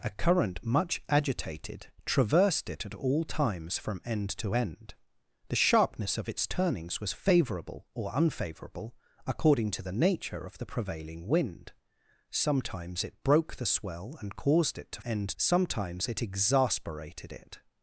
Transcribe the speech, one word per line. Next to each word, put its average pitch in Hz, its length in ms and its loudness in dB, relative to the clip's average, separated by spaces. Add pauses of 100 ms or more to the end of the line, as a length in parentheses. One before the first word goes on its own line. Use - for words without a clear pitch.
A 110 60 -2
current, 143 540 2
much 143 460 0
agitated, 131 760 -2 (180)
traversed 147 680 4
it - 160 -6
at - 80 -10
all 143 280 0
times 98 540 0
from 101 260 -4
end 104 340 -2
to 104 180 -2
end. 113 400 -2 (540)
The - 60 0
sharpness - 640 2
of 107 100 -4
its - 200 -4
turnings 107 520 0
was - 140 -4
favourable 120 800 2
or 101 220 -4
unfavourable, 113 800 -2 (320)
according 127 440 4
to - 120 -6
the 92 80 -6
nature 113 520 0
of 90 140 -12
the - 80 -6
prevailing 82 600 -6
wind; 131 460 0 (580)
sometimes 90 720 -2
it - 180 -10
broke 156 360 4
the 117 80 -4
swell 92 560 -4
and 101 140 -8
caused 156 440 2
it - 140 -14
to - 100 -14
end; 104 360 -2
sometimes 104 680 0
it 117 140 -4
exasperated 95 1120 -2
it. - 280 -16 (220)